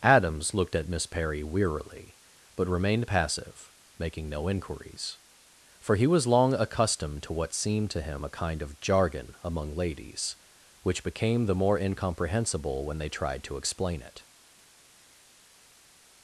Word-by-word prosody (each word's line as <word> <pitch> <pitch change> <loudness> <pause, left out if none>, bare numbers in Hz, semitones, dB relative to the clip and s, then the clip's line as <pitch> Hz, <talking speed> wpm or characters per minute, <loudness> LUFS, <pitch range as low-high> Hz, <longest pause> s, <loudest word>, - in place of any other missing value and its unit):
Adams 85 - +7
looked 95 -3 +1
at 85 +1 -1
Miss 85 -3 0
Perry 75 -2 -3
wearily, 80 0 -2 0.4
but 95 - +1
remained 100 +6 +2
passive, 85 -7 -1 0.3
making 80 -2 -6
no 75 +4 -3
inquiries; 95 -3 -5 0.6
for 105 - +3
he 120 +5 +5
was 165 -3 +6
long 125 +2 +7
accustomed 105 - +1
to - - -6
what 80 0 -2
seemed 105 -1 +1
to 85 - -2
him 70 -2 -7
a 70 - -6
kind 80 -1 -4
of 75 +1 -10
jargon 95 -5 +2
among 80 -3 -5
ladies, 85 -5 -3 0.5
which - - 0
became 115 +2 +1
the 95 -4 +2
more 100 +2 +4
incomprehensible 95 -4 -1
when 75 +1 -5
they 75 0 -5
tried - - -4
to - - -7
explain 85 -5 -2
it. - - -17
90 Hz, 145 wpm, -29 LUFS, 80-105 Hz, 0.6 s, Adams